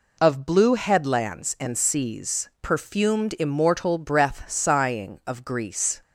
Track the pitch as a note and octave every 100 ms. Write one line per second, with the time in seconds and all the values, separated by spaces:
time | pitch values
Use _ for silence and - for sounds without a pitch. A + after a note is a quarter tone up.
0 | _ _ D#3+ C3+ C3+ F3 A#3 A#3+ - F#3+
1 | C3+ B2 G#2+ E2+ - - C3 A#2 - D3+
2 | B2 G2+ F#2 - - _ - D#3 - G3+
3 | G#3 A3 A3 - D3+ C#3+ E3 E3+ F3+ E3+
4 | D3+ D3 C#3 - - - - C#3+ C3 A#2
5 | G2 G2 - B2 B2+ B2 G#2+ - - -
6 | _